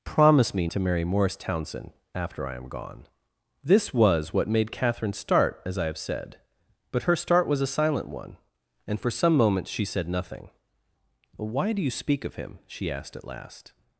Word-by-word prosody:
Promise 150 -6 +6
me 90 -4 0
to 100 - -3
marry 90 -3 0
Morris 95 +1 +1
Townsend 80 -2 -6 0.2
after - - -5
I 65 - -7
am 65 +1 -12
gone." - - -11 0.6
This 200 +6 +4
was 90 -9 +4
what - - +1
made 110 0 +1
Catherine 120 -4 -1
start, - - +1
as 95 +1 -5
I 80 - 0
have 80 0 -5
said; 80 - -7 0.5
but 125 - -1
her 175 -1 +3
start 175 +2 +3
was 145 -2 +1
a 135 - +1
silent 155 +1 0
one, - - -11 0.5
and 105 +1 -3
for 120 - -1
some 165 +6 +3
moments 105 -7 +2
she 105 - -2
said 95 -3 -3
nothing. 90 0 -6 0.9
"Why 130 - -2
do 200 - -2
you 140 -7 0
speak 140 +2 -2
of - - -6
him?" - - -10
she - - -5
asked - - -8
at - - -14
last. - - -13
110 Hz, 190 wpm, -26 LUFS, 90-145 Hz, 0.9 s, Promise